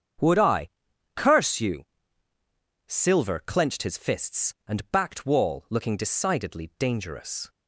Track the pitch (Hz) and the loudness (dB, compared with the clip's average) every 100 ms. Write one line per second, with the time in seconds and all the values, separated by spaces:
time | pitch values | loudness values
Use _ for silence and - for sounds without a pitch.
0 | _ - 151 196 190 92 76 _ _ _ | _ 0 4 6 4 2 -4 _ _ _
1 | _ - 254 302 - - 107 73 - _ | _ 0 6 6 4 -2 -2 -4 -10 _
2 | _ _ _ _ _ _ _ _ _ - | _ _ _ _ _ _ _ _ _ -2
3 | - 190 101 82 - 180 156 - 98 - | 2 2 2 -4 -2 0 0 -2 -6 -4
4 | - 104 - - - - - 104 - 190 | -4 -4 -6 -6 -6 -8 -6 -6 0 -2
5 | 180 - 135 143 92 69 _ 113 - 104 | -2 -6 0 2 2 -2 _ -4 -2 -4
6 | 107 - 190 156 95 82 80 _ 131 117 | -4 -2 0 -2 -4 -8 -12 _ -2 -2
7 | 90 65 - - - _ | -6 -12 -10 -12 -12 _